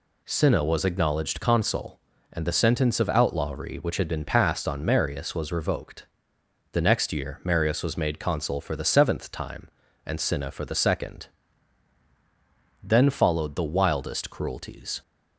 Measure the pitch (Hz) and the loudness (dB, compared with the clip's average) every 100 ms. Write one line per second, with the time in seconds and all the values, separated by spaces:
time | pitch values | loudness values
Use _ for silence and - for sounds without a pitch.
0 | _ _ - - 147 98 76 80 95 90 | _ _ -8 2 4 6 4 2 0 2
1 | 78 76 80 - - 117 104 - - - | 2 2 -2 -2 2 2 2 -4 -6 -16
2 | _ _ _ - 80 - 117 120 127 - | _ _ _ -4 -2 2 2 4 2 2
3 | 98 117 120 - 73 69 73 71 85 - | 2 4 2 0 -2 -4 -8 -6 -4 -2
4 | 82 80 73 120 92 76 - 71 82 127 | -2 -2 2 2 2 0 -4 -2 0 2
5 | 73 69 - 85 76 85 80 71 67 - | 0 -4 -6 -6 -2 -2 -2 -4 -6 -20
6 | - _ _ _ _ _ _ 85 85 113 | -20 _ _ _ _ _ _ 2 4 4
7 | - 73 69 73 90 85 78 78 82 82 | 0 -4 -6 -6 0 2 2 0 -4 -2
8 | 78 76 - 78 - 71 - 76 78 143 | -4 -2 -4 -2 -4 -6 -6 -4 2 4
9 | 139 73 - - 65 65 - _ _ _ | 4 0 -6 -8 -8 -10 -16 _ _ _
10 | - 80 - 76 69 - 71 - 107 92 | -8 -4 -2 -2 -2 -6 -6 0 0 0
11 | 52 50 - _ _ _ _ _ _ _ | -4 -10 -18 _ _ _ _ _ _ _
12 | _ _ _ _ _ _ _ _ 98 113 | _ _ _ _ _ _ _ _ 2 4
13 | 139 - 98 82 76 73 80 85 92 71 | 4 4 2 2 -2 -4 -2 2 2 2
14 | 65 - - - 78 62 - - - - | -4 -8 -10 -6 -6 -6 -12 -14 -12 -12
15 | _ _ _ | _ _ _